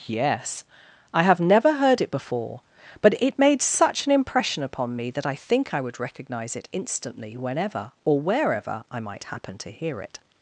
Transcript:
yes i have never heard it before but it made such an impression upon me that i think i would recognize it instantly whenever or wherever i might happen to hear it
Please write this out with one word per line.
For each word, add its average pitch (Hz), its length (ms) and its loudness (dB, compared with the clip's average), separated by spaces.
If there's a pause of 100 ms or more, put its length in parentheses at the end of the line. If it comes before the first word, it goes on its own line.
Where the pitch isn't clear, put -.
yes 117 600 -2 (500)
i 165 80 4
have 180 180 6
never 202 340 6
heard 269 280 4
it - 80 -2
before 120 520 -6 (420)
but 214 180 8
it 262 160 0
made 277 240 4
such - 460 2
an 277 40 2
impression 254 520 0
upon 120 340 -4
me 120 140 -4
that 143 160 -4
i 139 100 -2
think 254 380 0
i 143 80 0
would 123 180 -8
recognize 120 560 -8
it - 160 -10
instantly 113 640 -8
whenever 127 560 -4 (140)
or 143 160 4
wherever 147 680 -2
i 123 100 -8
might 104 260 -10
happen 98 320 -12
to 92 140 -14
hear 143 280 -8
it - 220 -14 (220)